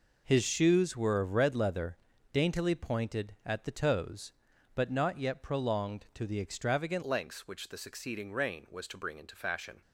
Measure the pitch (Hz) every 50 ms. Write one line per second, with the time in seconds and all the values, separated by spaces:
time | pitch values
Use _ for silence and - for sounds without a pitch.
0 | _ _ _ _ _ - 135 127 110 - - - 165 170 175 180 185 165 - 120
1 | 113 110 104 101 98 92 95 113 131 147 131 120 110 98 85 90 85 85 85 _
2 | _ _ _ _ _ _ - 139 151 175 160 170 170 175 170 - - - 123 113
3 | 113 107 - 110 101 101 101 _ _ - 110 - - 143 - - 151 151 123 90
4 | 82 92 92 104 - - _ _ _ _ _ _ _ _ _ - 127 123 131 135
5 | 143 175 180 156 135 127 131 - - - 147 139 131 120 107 104 101 101 104 101
6 | - - _ - 120 101 107 104 95 - - - - 120 127 143 160 160 180 180
7 | 147 135 135 113 85 69 - - - - 95 - - - - - - 107 - -
8 | - 131 113 104 101 98 98 123 139 123 87 78 - - - 90 90 - - 95
9 | 92 85 76 76 73 - - - - 95 87 82 - - 62 - _ _